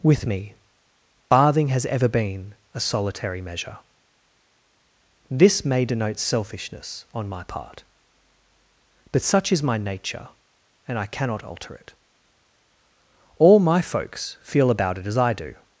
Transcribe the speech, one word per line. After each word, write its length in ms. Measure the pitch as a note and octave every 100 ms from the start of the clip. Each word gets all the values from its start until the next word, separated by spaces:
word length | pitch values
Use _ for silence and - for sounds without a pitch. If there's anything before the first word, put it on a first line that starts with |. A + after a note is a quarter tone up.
With 220 | D#3 C#3+
me, 300 | - G2 G#2 - _ _ _ _ _ _ _
bathing 380 | B2+ D3 D3 D3
has 180 | C3
ever 220 | - C3+ A#2+
been 480 | A#2 G#2 F#2+ G2 - _
a 60 | -
solitary 600 | - A2 G2+ - G#2 F#2
measure. 380 | F2+ E2+ - - _ _ _ _ _ _ _ _ _ _ _ _ _ _ _
This 340 | C3 G3 -
may 220 | C#3 B2+
denote 320 | B2 A2+ G#2+ G#2+
selfishness 880 | - A#2+ G2+ - - - - - -
on 160 | A#2 G#2
my 140 | F#2
part; 400 | - - A#1+ - _ _ _ _ _ _ _ _ _ _ _ _ _
but 100 | C3+
such 300 | - G3 F#3+
is 100 | E3+
my 160 | C#3+ A2
nature 520 | G2+ G2 - - - _ _ _ _ _ -
and 100 | A#2+
I 80 |
cannot 380 | G2+ - C3 G#2+
alter 320 | - F2 -
it. 180 | - - _ _ _ _ _ _ _ _ _ _ _ _ _ _ _
All 220 | E3 G#3+
my 200 | F3 F3
folks 560 | - - - - - -
feel 300 | - C#3+ C3
about 260 | G#2+ F#2+ F#2
it 80 |
as 140 | G2 A2+
I 140 | A#2+
do. 200 | G#2 D2 - _ _